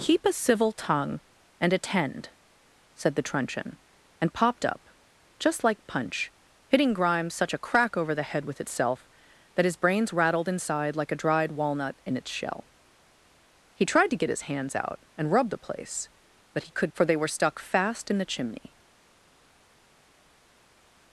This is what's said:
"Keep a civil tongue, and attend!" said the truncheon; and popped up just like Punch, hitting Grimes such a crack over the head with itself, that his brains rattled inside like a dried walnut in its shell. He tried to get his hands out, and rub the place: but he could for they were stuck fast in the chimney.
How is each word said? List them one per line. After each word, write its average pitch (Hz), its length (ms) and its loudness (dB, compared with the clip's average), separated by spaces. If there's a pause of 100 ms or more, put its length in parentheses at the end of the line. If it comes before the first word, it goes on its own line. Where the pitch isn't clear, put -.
"Keep - 240 2
a 381 80 4
civil 220 380 4
tongue, 151 500 0 (380)
and 175 140 2
attend!" 180 560 -2 (680)
said - 180 0
the 151 80 0
truncheon; - 560 -6 (420)
and 165 140 2
popped - 320 0
up - 240 -6 (500)
just - 240 0
like 220 220 2
Punch, - 480 -6 (340)
hitting 262 280 4
Grimes 170 400 0
such - 180 0
a 156 60 -4
crack - 360 2
over 156 200 0
the 147 140 -4
head 143 160 -2
with 139 140 -8
itself, - 480 -2 (480)
that 180 100 2
his 180 120 0
brains 196 360 2
rattled 165 340 2
inside 151 480 -2
like 151 160 -2
a 151 100 -4
dried 156 300 2
walnut 143 520 -4
in 127 140 -2
its - 120 -8
shell. - 380 -8 (1080)
He 196 100 0
tried 339 260 4
to 254 40 0
get 165 140 -2
his - 120 -4
hands 139 340 -6
out, - 240 -6 (160)
and 151 160 -2
rub 226 200 2
the - 80 -4
place: - 500 -10 (420)
but - 120 -4
he - 80 -20
could 165 220 -2
for 175 120 4
they 160 120 4
were 151 100 0
stuck - 320 0
fast 208 500 -2
in 202 100 0
the 185 60 -2
chimney. - 520 -8 (2250)